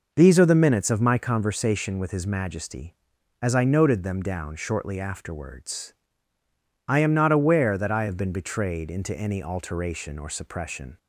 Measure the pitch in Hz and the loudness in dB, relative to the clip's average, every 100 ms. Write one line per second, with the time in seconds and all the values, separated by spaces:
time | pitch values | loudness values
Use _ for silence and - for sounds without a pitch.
0 | _ - 185 175 170 160 160 110 - 107 | _ 6 8 8 6 6 6 4 2 2
1 | 120 123 - 113 104 - 117 104 - 95 | 2 2 0 0 -2 0 0 0 -2 -4
2 | 92 95 92 98 92 80 - - 80 _ | -4 -4 -4 -4 -6 -8 -12 -12 -14 _
3 | _ _ _ _ 123 127 127 147 160 110 | _ _ _ _ 0 2 4 4 4 2
4 | 92 95 92 90 76 78 - 110 - 95 | -2 -4 -4 -6 -8 -10 -4 -4 -4 -8
5 | 98 92 - 78 65 62 - - - _ | -8 -8 -10 -10 -12 -14 -12 -12 -14 _
6 | _ _ _ _ _ _ _ _ - 139 | _ _ _ _ _ _ _ _ -2 0
7 | 156 156 156 151 147 165 117 98 101 110 | 2 2 4 4 4 4 2 0 -2 -2
8 | 107 92 95 92 - - 95 85 80 90 | -2 -4 -4 -4 -6 -4 -2 -4 -6 -8
9 | 92 78 104 98 78 90 - 85 87 82 | -6 -6 -4 -4 -6 -8 -6 -6 -4 -6
10 | - 73 73 - - 90 82 - 67 - | -10 -10 -10 -10 -10 -10 -10 -10 -14 -16